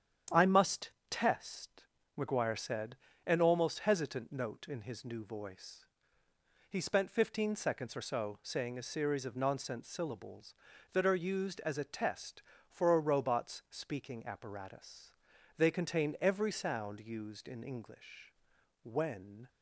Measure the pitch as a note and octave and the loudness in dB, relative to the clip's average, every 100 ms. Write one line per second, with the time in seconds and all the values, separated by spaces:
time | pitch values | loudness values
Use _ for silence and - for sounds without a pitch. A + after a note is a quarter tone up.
0 | _ _ - E3 F#3 F#3+ F#3+ - - _ | _ _ 4 6 8 8 6 0 -10 _
1 | _ - A3+ - - - - - _ _ | _ 2 2 2 -6 -16 -18 -20 _ _
2 | _ - C#3 C3+ A2+ G#2+ - A2+ A2+ - | _ -6 0 2 2 0 -4 -4 -4 -10
3 | _ _ - E3 E3+ F3 E3 - - F#3+ | _ _ 0 4 6 6 4 2 2 2
4 | D3+ C3+ A2 C#3 A#2 A2 - C3 G#2 A2+ | 2 -4 -6 -4 -4 -6 -8 -8 -8 -10
5 | B2 A#2 G#2 A2 G2+ F#2 - - _ _ | -8 -8 -6 -8 -8 -12 -18 -20 _ _
6 | _ _ _ _ _ _ _ F#3+ - G3 | _ _ _ _ _ _ _ -6 2 2
7 | F#3 - G#3+ - G#3+ G#3+ - A2+ A#2+ - | 2 2 2 2 -2 0 -2 -2 -6 -8
8 | - B2+ G#2 G#2 - D3 B2 B2 A#2+ D#3 | -4 -2 -2 -6 -6 -4 -2 -6 -6 -2
9 | D3 C#3+ B2 A#2 C3+ C#3 - A#2+ - - | 0 0 -2 0 0 0 -4 -8 -8 -6
10 | D#3+ G#2+ G#2 G2 - _ - - _ F#3 | -6 -6 -10 -14 -18 _ -20 -20 _ 2
11 | F#3 F#3 F3 F#3+ F#3+ - D#3 C#3+ C#3 - | 4 2 0 -2 -2 -4 -4 -4 -6 -2
12 | G#3 - - - _ - _ - E3+ E3 | -2 -2 -12 -18 _ -20 _ 2 6 6
13 | D3+ C#3+ C#3 A#2+ - - _ - - C#3+ | 6 2 4 0 -2 -16 _ -14 -6 -6
14 | - A#2 A#2+ G2+ A2+ G2+ F#2+ - - - | -6 -10 -8 -10 -10 -10 -10 -14 -20 -20
15 | - _ _ - - - D#3+ D#3+ E3+ E3 | -20 _ _ -20 -20 4 4 4 0 2
16 | D3 - F#3 G3 G#3+ - F3+ A#2+ G#2 G#2 | 0 2 0 2 -2 -2 -2 -2 -4 -8
17 | A2 A2+ G#2+ G#2 - A#2+ A#2+ B2+ G#2+ A2+ | -8 -6 -6 -10 -10 -10 -8 -8 -10 -16
18 | - - - _ _ _ _ _ A#2+ A#2+ | -18 -20 -20 _ _ _ _ _ -6 -4
19 | D#3 G#2 G2+ G#2 B2+ _ | -2 -6 -12 -16 -18 _